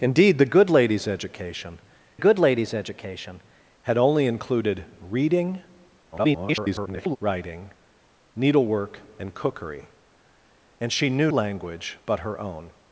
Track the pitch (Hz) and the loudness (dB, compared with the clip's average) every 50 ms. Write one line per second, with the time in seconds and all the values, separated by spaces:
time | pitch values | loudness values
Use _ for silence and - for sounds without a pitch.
0 | 127 127 127 156 196 208 170 131 139 120 - 185 202 190 160 143 120 110 107 101 | 0 2 4 6 6 6 8 6 4 6 6 4 6 8 6 4 6 6 2 0
1 | - 107 98 85 - 92 - - 95 87 85 - - 87 85 - _ _ _ _ | 0 -4 -4 -4 -6 -12 -10 -12 -12 -12 -10 -12 -14 -14 -16 -18 _ _ _ _
2 | _ _ _ - - 196 220 196 170 139 127 117 113 - - 110 98 - 101 - | _ _ _ 2 2 4 4 6 4 4 4 2 -2 -2 -4 -6 -6 -8 -12 -12
3 | - 98 92 - - 92 90 87 _ _ _ _ _ _ _ _ _ 127 117 120 | -12 -12 -12 -12 -14 -14 -16 -18 _ _ _ _ _ _ _ _ _ 0 2 4
4 | 123 139 151 151 139 123 117 110 - - 131 117 107 107 98 104 - - - - | 4 4 4 4 2 2 0 -4 -4 -2 -2 0 0 0 -2 -4 -8 -16 -20 -20
5 | 87 87 104 127 143 156 175 175 175 180 185 185 - - - - - _ _ _ | -12 -6 -2 -2 0 2 0 0 0 -2 -6 -8 -12 -20 -20 -20 -20 _ _ _
6 | _ _ - - - 151 143 - 95 104 117 - 98 101 92 104 101 95 95 90 | _ _ -6 -2 0 0 0 0 -2 -4 -4 -2 -2 -4 -4 -4 -6 -8 -8 -8
7 | - 190 - _ 107 104 95 90 87 90 82 85 95 98 - _ _ _ _ _ | -6 -6 -6 _ -2 -2 -2 -2 -6 -10 -12 -12 -16 -18 -20 _ _ _ _ _
8 | _ _ _ _ _ _ _ 110 127 143 143 147 127 107 107 104 101 98 - - | _ _ _ _ _ _ _ 0 0 4 4 4 4 2 0 -2 -2 -6 -10 -20
9 | - - - - 98 95 92 - - 139 - - - 80 73 69 - - _ _ | -20 -20 -14 -14 -14 -12 -12 -4 -4 -4 -4 -4 -12 -12 -12 -14 -16 -20 _ _
10 | _ _ _ _ _ _ _ _ _ _ _ _ _ _ _ _ 117 117 - - | _ _ _ _ _ _ _ _ _ _ _ _ _ _ _ _ -6 -6 -2 -2
11 | 156 135 131 135 156 156 151 123 107 104 101 95 90 85 85 85 - - - - | 0 0 2 2 2 2 2 0 0 0 -4 -6 -8 -10 -12 -12 -12 -14 -14 -12
12 | _ - 110 90 87 110 101 - 104 98 85 78 85 85 - _ _ _ | _ -4 -4 -4 -4 -8 -8 -8 -8 -10 -10 -12 -14 -18 -20 _ _ _